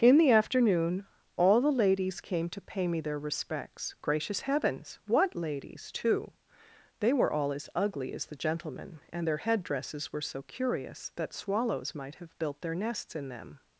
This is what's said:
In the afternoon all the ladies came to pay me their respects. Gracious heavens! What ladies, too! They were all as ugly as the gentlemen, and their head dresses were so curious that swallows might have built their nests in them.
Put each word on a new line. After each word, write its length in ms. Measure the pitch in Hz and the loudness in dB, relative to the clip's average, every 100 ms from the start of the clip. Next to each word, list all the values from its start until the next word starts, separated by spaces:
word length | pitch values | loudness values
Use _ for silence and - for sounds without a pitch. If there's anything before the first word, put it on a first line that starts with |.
In 160 | 240 285 | 10 8
the 140 | 311 | 8
afternoon 720 | 220 - 254 233 175 165 185 196 _ _ - | 6 4 4 4 4 2 -2 -6 _ _ 2
all 240 | 180 220 | 6 6
the 100 | 285 | 4
ladies 500 | 262 202 190 190 - | 4 4 4 0 -4
came 280 | - 175 170 | -4 -2 -2
to 100 | - | -6
pay 280 | - 202 180 | -8 -2 0
me 140 | 165 | 0
their 180 | 151 147 | -2 -4
respects. 760 | 147 - - 151 127 - - - | -4 -6 -6 -6 -8 -10 -12 -6
Gracious 400 | - 151 - 202 | -2 -2 -2 -6
heavens! 560 | - 294 220 135 - - | 0 0 0 -2 -10 -18
What 300 | - 240 370 | 0 2 2
ladies, 560 | 180 160 143 - - - | -2 -4 -4 -8 -14 -12
too! 400 | - 226 170 - _ _ _ - - _ _ | -4 0 0 -2 _ _ _ -20 -20 _ _
They 120 | 156 | 0
were 180 | 277 185 | 2 2
all 220 | 151 143 | 2 0
as 160 | 143 - | -2 -4
ugly 360 | - 202 165 135 | -2 -2 -2 -6
as 140 | 156 | -6
the 100 | - | -8
gentlemen, 640 | 147 156 165 160 131 156 156 _ | -4 -2 -2 -4 -8 -10 -14 _
and 180 | 170 | -4
their 120 | 165 156 | -2 0
head 280 | 226 226 | 0 -2
dresses 480 | 175 139 - 147 - | 0 -6 -4 -10 -8
were 80 | 151 | -8
so 220 | - 139 | -6 -10
curious 720 | - - 254 160 131 143 - - | -12 -4 -2 -2 -4 -12 -12 -8
that 160 | 165 | -8
swallows 640 | - - 202 247 143 - | -6 -4 -2 0 -2 -4
might 220 | 151 135 - | -8 -10 -12
have 220 | 170 _ | -18 _
built 220 | 156 143 | -6 -4
their 140 | 165 | -6
nests 420 | 165 220 220 - 156 | -4 -4 -6 -8 -8
in 140 | 135 | -8
them. 300 | 120 85 147 _ | -10 -12 -16 _